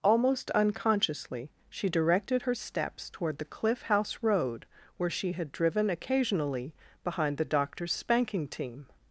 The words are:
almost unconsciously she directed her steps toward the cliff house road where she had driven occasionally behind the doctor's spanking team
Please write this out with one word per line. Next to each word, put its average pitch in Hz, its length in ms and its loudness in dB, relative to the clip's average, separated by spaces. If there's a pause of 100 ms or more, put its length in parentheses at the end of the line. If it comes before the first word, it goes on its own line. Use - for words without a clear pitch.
almost 240 480 4
unconsciously 208 960 0 (200)
she - 200 -2
directed 175 540 2
her 247 140 0
steps - 560 -6
toward 156 280 -4
the 147 60 -6
cliff - 380 -2
house 208 380 0
road 151 460 0 (300)
where 175 140 0
she 175 220 -4
had 151 200 -4
driven 190 380 2
occasionally 165 840 0 (280)
behind 151 340 0
the 156 80 0
doctor's 143 480 0
spanking 220 540 0
team 131 400 -8 (240)